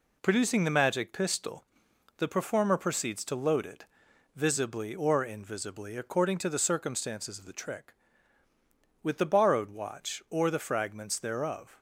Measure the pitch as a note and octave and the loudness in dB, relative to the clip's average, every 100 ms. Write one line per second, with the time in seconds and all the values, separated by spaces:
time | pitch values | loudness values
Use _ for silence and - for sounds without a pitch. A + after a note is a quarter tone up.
0 | _ _ - G#3+ B3 A3+ E3 D3+ C3+ B2+ | _ _ 2 4 4 2 4 6 4 2
1 | A2+ - - - - - _ _ _ _ | -4 -2 -2 -2 -6 -10 _ _ _ _
2 | _ _ D#3 F#3+ - A3 G#3 F#3 F3+ D3+ | _ _ -2 -2 2 2 4 2 2 -2
3 | B2+ G#2 - B2+ C#3+ D3+ F2+ - - _ | -4 -4 -6 -2 2 2 0 -12 -20 _
4 | _ _ _ C3+ D#3 C#3 B2 A2+ G#2+ D3+ | _ _ _ -2 0 2 0 -2 -6 0
5 | D3+ D3 B2+ G#2+ G2+ G#2 G2+ G2 G2+ A#2 | 4 4 2 -8 -8 -8 -8 -10 -10 -10
6 | - F3+ F3+ F#3+ F3+ D3+ - E3 D3 B2+ | -2 2 2 0 -2 0 0 0 -2 -4
7 | B2+ G#2+ - G2 F#2+ - - G#2+ - _ | -6 -8 -8 -12 -12 -12 -10 -10 -12 _
8 | _ _ _ _ _ _ _ _ _ _ | _ _ _ _ _ _ _ _ _ _
9 | D#3+ C#3+ F3+ G3 G#3 B2+ G#2 G#2 G#2 - | -6 -2 4 6 6 4 0 -8 -8 -8
10 | - - _ D#3+ E3 D#3 - A#2 G#2+ G#2+ | -10 -12 _ 0 2 0 -2 -2 -2 -6
11 | G#2+ - A#2 A#2 D3+ G2+ - - | -8 -6 -4 -4 -4 -6 -12 -20